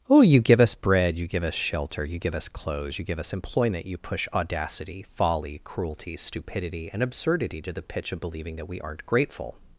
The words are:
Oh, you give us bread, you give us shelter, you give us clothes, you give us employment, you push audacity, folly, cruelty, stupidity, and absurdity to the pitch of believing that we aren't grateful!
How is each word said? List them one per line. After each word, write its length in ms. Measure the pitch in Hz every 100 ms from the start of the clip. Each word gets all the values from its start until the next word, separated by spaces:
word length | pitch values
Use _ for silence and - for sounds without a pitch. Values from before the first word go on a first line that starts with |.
| -
Oh, 120 | 294
you 200 | 214 135
give 180 | 113 117
us 160 | 117
bread, 420 | - 98 95 87 82
you 80 |
give 180 | 85 90
us 100 | 82
shelter, 500 | - - 80 73 -
you 160 | 76 85
give 160 | -
us 140 | 78 -
clothes, 500 | - - 73 73 -
you 60 |
give 120 | 85 82
us 120 | 82
employment, 540 | 98 - - 120 87
you 120 | 95 90
push 300 | - 92 -
audacity, 720 | - 87 80 78 - 92 90 -
folly, 520 | - 87 82 73 73
cruelty, 520 | - - 85 78 - 80
stupidity, 760 | - 85 - 101 87 82 82
and 100 | 101
absurdity 600 | 123 - - 170 101 80
to 100 | 87
the 100 | 87
pitch 300 | - 95 -
of 80 | 87
believing 360 | 90 80 80 80
that 120 | 82
we 120 | 90
aren't 260 | 78 76 -
grateful! 540 | 117 143 - 60 - -